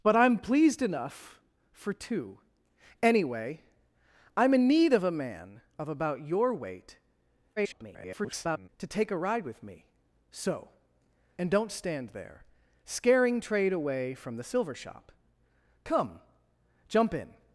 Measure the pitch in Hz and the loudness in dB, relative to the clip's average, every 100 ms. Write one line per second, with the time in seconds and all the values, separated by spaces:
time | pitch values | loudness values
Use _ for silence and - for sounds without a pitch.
0 | 214 220 247 233 - 277 311 - 233 151 | 4 6 6 4 2 4 4 4 -4 -4
1 | 123 - - - _ _ _ _ 208 190 | -8 -12 -20 -20 _ _ _ _ -10 -10
2 | - 214 101 95 _ _ _ _ - _ | -6 -6 -6 -16 _ _ _ _ -20 _
3 | 233 233 151 117 113 156 _ _ _ _ | 4 4 2 -4 -8 -10 _ _ _ _
4 | _ _ _ - 262 262 254 311 330 233 | _ _ _ 2 4 6 6 6 6 4
5 | 180 160 131 90 90 104 _ - 151 143 | 2 -2 -6 -8 -16 -20 _ -12 -10 -4
6 | 156 139 147 180 247 202 101 90 - - | -4 -4 -4 0 0 -2 -8 -12 -16 -20
7 | _ _ _ _ _ 214 202 - 110 - | _ _ _ _ _ -6 -6 -6 -18 -14
8 | 92 - 208 - 165 156 92 _ 185 208 | -14 -8 -8 -6 -4 -6 -8 _ -8 -4
9 | 214 185 185 233 151 - 104 82 _ _ | -4 -2 -2 -4 -6 -14 -18 -20 _ _
10 | _ _ _ - 196 151 - _ _ _ | _ _ _ -8 -6 -6 -10 _ _ _
11 | _ _ _ - 175 196 220 - 185 151 | _ _ _ -8 0 0 0 -8 -6 -8
12 | 120 101 - - - _ _ _ - - | -8 -12 -16 -20 -20 _ _ _ -14 0
13 | 240 254 247 240 - 208 196 185 147 131 | 4 4 4 0 -2 0 0 0 -2 -2
14 | 127 131 131 117 - 247 180 117 90 - | -4 -8 -12 -12 -4 -2 -2 -8 -14 -16
15 | - _ _ _ _ _ _ _ - 320 | -20 _ _ _ _ _ _ _ -2 -2
16 | 127 82 _ _ _ _ _ _ _ 214 | -2 -8 _ _ _ _ _ _ _ 2
17 | 226 156 80 - _ | 2 -2 -10 -20 _